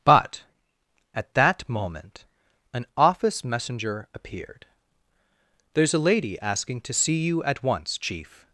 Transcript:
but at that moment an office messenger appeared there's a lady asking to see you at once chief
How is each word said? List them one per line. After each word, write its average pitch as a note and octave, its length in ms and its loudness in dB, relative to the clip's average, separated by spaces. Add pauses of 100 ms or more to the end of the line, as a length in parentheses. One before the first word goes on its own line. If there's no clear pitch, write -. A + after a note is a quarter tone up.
but - 400 4 (680)
at - 220 -8
that D3+ 320 4
moment G2 580 -8 (460)
an B2 140 -6 (100)
office F3+ 480 4
messenger A2+ 680 -6
appeared - 520 -14 (1080)
there's D#3 200 2
a D#3 120 0
lady E3+ 340 0
asking G#2 420 -4
to C3 120 -10
see D#3+ 260 0
you E3 240 -2
at C#3+ 180 -4
once G#2 360 -2
chief - 560 -10